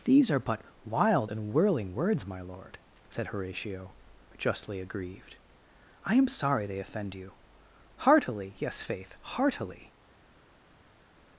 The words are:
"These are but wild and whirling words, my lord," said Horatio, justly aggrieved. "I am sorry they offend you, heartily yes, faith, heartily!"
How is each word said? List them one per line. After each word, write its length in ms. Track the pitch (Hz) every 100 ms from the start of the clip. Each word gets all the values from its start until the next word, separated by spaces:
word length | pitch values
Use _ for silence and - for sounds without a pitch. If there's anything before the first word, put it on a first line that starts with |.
"These 280 | - 135 214
are 80 | 139
but 220 | - 110 - -
wild 480 | 107 117 208 170 107
and 240 | 110 104
whirling 400 | 123 202 143 95
words, 320 | 92 180 185
my 160 | 95 92
lord," 380 | 90 92 - - - - -
said 180 | - 107
Horatio, 680 | 101 95 95 107 92 95 - - - - -
justly 420 | 123 - - 95
aggrieved. 580 | 92 104 90 98 - - _ - - - - -
"I 100 | -
am 120 | 240 269
sorry 400 | - 139 131 104
they 140 | 98
offend 360 | 95 110 101
you, 200 | 95 95 - - - - - - -
heartily 580 | 254 302 - 107 95 -
yes, 240 | 139 -
faith, 340 | - 98 92 -
heartily!" 760 | - - 269 - 95 - - _ - - - - _ - _ - - - - - -